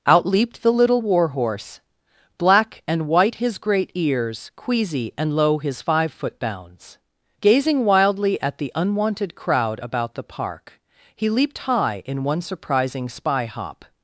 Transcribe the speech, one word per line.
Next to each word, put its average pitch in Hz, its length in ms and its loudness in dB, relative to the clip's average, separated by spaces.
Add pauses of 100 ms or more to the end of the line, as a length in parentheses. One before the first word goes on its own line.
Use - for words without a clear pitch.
Out 240 180 6
leaped 202 380 0
the 233 100 4
Little 240 280 4
Warhorse, 139 760 -2 (600)
black 196 480 2
and 160 200 -2
white 180 280 2
his 233 240 -4
great 196 340 -2
ears, 127 600 -4
queasy 170 600 -4
and 151 200 -2
low 151 240 2
his 135 240 -6
five 160 320 0
foot - 260 -8
bounds; 92 580 -10 (440)
gazing 269 420 4
wildly 196 580 2
at 143 180 -4
the 139 160 -4
unwonted 202 600 -2
crowd 117 460 0
about 120 340 -4
the 127 80 -8
Park, - 580 -10 (340)
he 214 140 -2
leaped 262 300 -2
high 139 460 -2
in 135 200 -4
one 156 160 0
surprising 131 680 -2
spy 131 380 -4
hop. 98 400 -10 (200)